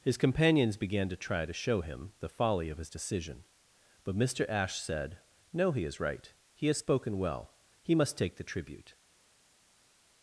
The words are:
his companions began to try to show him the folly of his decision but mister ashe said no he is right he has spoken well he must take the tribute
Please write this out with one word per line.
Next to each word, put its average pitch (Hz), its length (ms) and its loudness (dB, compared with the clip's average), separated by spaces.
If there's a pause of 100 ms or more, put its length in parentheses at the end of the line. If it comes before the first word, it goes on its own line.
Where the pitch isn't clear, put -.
his 127 160 0
companions 135 600 6
began 98 320 0
to 90 60 -4
try 87 300 -2
to 82 80 -8
show 110 280 0
him 76 380 -8
the 80 100 -6
folly 98 400 0
of 76 100 -8
his 82 100 -8
decision 80 560 -6 (600)
but 95 120 -4
mister 131 340 0
ashe 101 300 -2
said 76 380 -6 (340)
no 175 200 0
he 117 120 0
is 71 160 -6
right 73 320 -4 (220)
he 147 140 -2
has 151 100 2
spoken 127 420 0
well 78 380 -4 (260)
he 165 140 2
must 156 240 2
take 92 160 0
the - 100 -12
tribute - 520 -10 (1300)